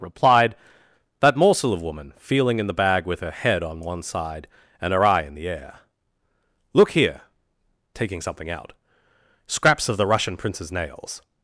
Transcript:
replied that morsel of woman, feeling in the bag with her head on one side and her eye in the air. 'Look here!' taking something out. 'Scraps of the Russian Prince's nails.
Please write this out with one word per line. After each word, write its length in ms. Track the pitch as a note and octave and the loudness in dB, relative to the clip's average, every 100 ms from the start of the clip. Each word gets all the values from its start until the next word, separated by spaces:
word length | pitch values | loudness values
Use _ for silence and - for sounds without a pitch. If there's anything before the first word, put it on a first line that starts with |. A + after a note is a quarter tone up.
replied 540 | F2+ - C3+ A#2+ A#2 - _ _ _ _ _ _ | -16 2 6 6 4 -2 _ _ _ _ _ _
that 180 | C#3+ C3+ | 2 4
morsel 360 | F#3+ F#3+ C3 | 2 2 0
of 80 | F2+ | -4
woman, 320 | E2 D2+ C#2+ _ | -6 -10 -16 _
feeling 420 | - C3+ B2 A#2 | -2 0 0 0
in 80 | G2+ | -2
the 60 | |
bag 320 | F#2 F#2+ F#2 | 0 2 2
with 140 | F2 F2 | -2 -6
her 120 | F2 | -8
head 320 | - B2+ F#2 | -4 -2 0
on 160 | E2 D#2+ | -4 -8
one 240 | E2 F2 | -8 -8
side 440 | E2+ F2+ D#2+ D#2 - _ _ _ | -8 -8 -8 -10 -16 _ _ _
and 140 | F2+ | -2
her 120 | F#2+ | 4
eye 160 | G2+ F2+ | 4 4
in 140 | D2 | 0
the 140 | D2 E2+ | -10 -8
air. 320 | E2 C2+ - _ _ _ _ _ _ _ _ _ | -8 -12 -20 _ _ _ _ _ _ _ _ _
'Look 200 | D3+ G3+ | 4 4
here!' 300 | E3+ G2+ - _ _ _ _ _ _ _ | 4 2 0 _ _ _ _ _ _ _
taking 280 | - A2 F2+ | -8 -6 -4
something 280 | F2 D#2+ D#2+ | -8 -10 -10
out. 220 | E2+ - _ _ _ _ _ _ _ - | -10 -12 _ _ _ _ _ _ _ -10
'Scraps 420 | - D#3 D3 - | 0 2 2 -2
of 100 | G#2 | 0
the 80 | G2 | 2
Russian 320 | G#2+ - F2+ | 2 0 -4
Prince's 340 | G#2+ - E2 | -6 -6 -8
nails. 500 | F2+ E2+ - - - _ _ | -6 -6 -10 -16 -16 _ _